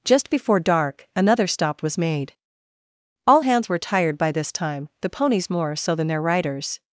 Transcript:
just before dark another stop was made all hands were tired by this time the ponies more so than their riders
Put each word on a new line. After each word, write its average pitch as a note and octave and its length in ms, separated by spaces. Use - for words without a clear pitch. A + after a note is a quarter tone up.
just - 260
before A3+ 300
dark E3 560
another G3+ 300
stop D#3 380
was D#3 140
made D#3 360
all D4+ 160
hands B3 280
were F3 100
tired E3+ 380
by D#3+ 140
this D3+ 220
time D3 360
the - 80
ponies A#3+ 420
more D#3+ 240
so E3 200
than D#3+ 120
their D#3 140
riders D#3+ 580